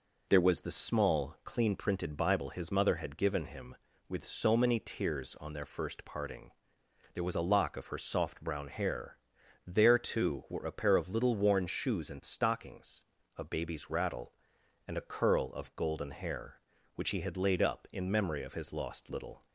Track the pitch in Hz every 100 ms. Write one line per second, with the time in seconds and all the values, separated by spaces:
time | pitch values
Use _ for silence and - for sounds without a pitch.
0 | _ _ _ 95 90 90 87 - - 117
1 | 98 78 69 - - - 113 95 - 98
2 | 82 76 85 95 - - 82 98 101 85
3 | 76 - 98 95 69 69 64 64 _ _
4 | _ 90 - - 113 117 123 117 - -
5 | 92 73 65 - 78 76 73 - 76 -
6 | - 76 73 60 55 _ _ _ _ _
7 | - - 87 90 87 101 76 - - -
8 | - 95 82 - 80 73 71 - 98 64
9 | - - _ _ _ _ - 95 113 120
10 | - 113 92 69 - 87 80 - 107 95
11 | 85 110 123 107 104 98 90 - 135 101
12 | 76 71 - - 113 113 69 - - -
13 | _ _ _ - 80 80 82 78 - 80
14 | 90 64 60 _ _ _ _ _ - 82
15 | - - 113 85 67 - 71 - 82 78
16 | 71 69 87 67 57 - _ _ _ -
17 | - 95 92 90 98 92 92 60 - -
18 | 92 107 95 73 65 82 78 78 65 -
19 | - 69 60 57 _